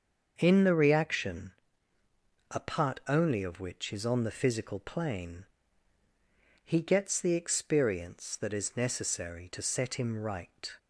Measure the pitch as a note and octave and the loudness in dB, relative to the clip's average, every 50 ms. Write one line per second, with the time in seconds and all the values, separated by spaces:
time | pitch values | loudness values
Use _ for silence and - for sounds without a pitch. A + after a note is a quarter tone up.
0 | _ _ _ _ _ _ _ - E3 F3 F#3+ G3 G3 F#3+ F3 D#3+ D3 C#3+ D3+ D#3 | _ _ _ _ _ _ _ 2 6 6 8 8 6 6 6 6 6 6 6 6
1 | D#3+ - - - - G2+ E2+ E2 F#2 F#2+ _ _ _ _ _ _ _ _ _ _ | 4 0 -2 -4 -4 -6 -6 -8 -10 -12 _ _ _ _ _ _ _ _ _ _
2 | _ _ _ _ _ _ _ _ _ _ - - - - - - D3+ C3+ B2 - | _ _ _ _ _ _ _ _ _ _ -8 -6 -6 -4 0 0 0 0 0 -4
3 | - - C#3 D#3 E3+ E3 B2+ G2+ F#2+ F2+ E2+ - F#2 F2+ - _ - - A#2 G2+ | -2 0 2 2 2 2 0 0 -2 -4 -6 -6 -10 -10 -8 _ -8 -8 -6 -4
4 | G#2+ A#2 B2 B2 A#2 G#2+ - - - C3 A#2 A2+ - - G#2+ F#2+ _ - - E3+ | -2 0 0 0 0 -2 -2 0 0 0 0 0 -6 -6 -8 -8 _ -6 -6 -4
5 | E3+ D3+ A2+ F#2 F2 E2+ E2+ F2 G2 _ _ _ _ _ _ _ _ _ _ _ | -2 -2 -4 -4 -6 -8 -12 -14 -16 _ _ _ _ _ _ _ _ _ _ _
6 | _ _ _ _ _ _ _ _ _ _ _ _ _ - E3 E3 D#3+ - F#3 G3 | _ _ _ _ _ _ _ _ _ _ _ _ _ 0 0 0 2 4 2 2
7 | G3+ - - - - F3+ E3+ E3+ E3+ - - - - _ D3+ D3 C3+ A2 F#2+ E2+ | 2 0 -6 -2 0 0 0 0 0 -2 -4 -4 0 _ 2 4 4 4 2 -2
8 | E2+ F2 - - - - - - - G#2 G#2 G#2 G2 - - A#2+ B2 B2 - - | -6 -10 -14 -14 -10 -10 -8 -6 -4 -4 -4 -4 -4 -4 -2 -2 -2 -2 -2 -4
9 | G#2+ - - - F2 E2+ E2+ E2+ F2 F2+ - - - - - - B2+ A#2+ - - | -4 -4 -4 -4 -6 -8 -8 -12 -12 -12 -12 -8 -6 -4 -2 -2 -4 -4 -4 -4
10 | B2 A#2 A2 G#2+ G#2+ A2 G2+ F2+ E2+ _ _ _ - - - - _ | -4 -4 -4 -4 -4 -6 -6 -6 -10 _ _ _ -16 -16 -16 -16 _